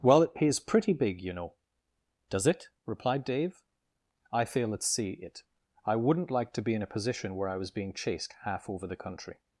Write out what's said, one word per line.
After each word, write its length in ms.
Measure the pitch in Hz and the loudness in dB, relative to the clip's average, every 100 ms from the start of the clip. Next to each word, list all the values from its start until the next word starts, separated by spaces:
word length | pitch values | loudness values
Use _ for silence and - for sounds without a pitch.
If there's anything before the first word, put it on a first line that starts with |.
"Well, 200 | 123 147 | 8 8
it 100 | 165 | 6
pays 260 | - 151 - | 2 2 0
pretty 340 | - 233 208 | 2 2 4
big, 280 | 160 113 90 | 2 2 0
you 120 | 90 | -6
know." 220 | 90 85 _ _ _ _ _ _ _ _ | -6 -8 _ _ _ _ _ _ _ _
"Does 180 | 95 117 | 0 2
it?" 220 | 180 - _ | 0 -8 _
replied 380 | - 107 127 139 | -8 -2 -2 -2
Dave. 380 | 131 131 170 - _ _ _ _ _ _ _ | -2 -2 -2 -6 _ _ _ _ _ _ _
"I 140 | 117 | -2
fail 280 | 117 131 117 | 0 0 0
at 80 | 104 | -2
see 300 | - - 101 | -2 -2 -2
it. 320 | 90 87 - _ _ _ _ | -6 -12 -18 _ _ _ _
I 100 | - | 0
wouldn't 360 | 110 120 165 180 | 2 4 2 0
like 220 | 127 117 | -2 -2
to 80 | - | -4
be 120 | 113 | 0
in 80 | 113 | -2
a 60 | 101 | -2
position 480 | 110 107 120 101 | -4 -4 -4 -6
where 140 | 95 95 | -4 -4
I 80 | 95 | -4
was 120 | 95 | -6
being 240 | 110 98 | -6 -6
chased 400 | - - 87 - - | -6 -4 -4 -8 -10
half 260 | 104 92 - | -8 -6 -6
over 180 | 95 92 | -8 -8
the 80 | |
country." 460 | 92 98 90 - - _ _ | -10 -10 -12 -14 -16 _ _